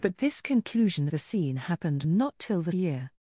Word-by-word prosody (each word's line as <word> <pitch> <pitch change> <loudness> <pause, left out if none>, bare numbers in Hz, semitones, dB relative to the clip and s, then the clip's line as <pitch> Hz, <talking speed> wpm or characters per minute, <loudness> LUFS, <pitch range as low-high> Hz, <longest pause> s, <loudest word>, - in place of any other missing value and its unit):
But 195 -4 -1
this 285 +2 +2
conclusion 220 - +1
the 155 - -2
scene 145 - +1
happened 150 0 -3
not 230 - +1
till 195 -7 -1
the 170 +1 -3
year. 150 -8 -2
175 Hz, 180 wpm, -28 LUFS, 150-220 Hz, -, this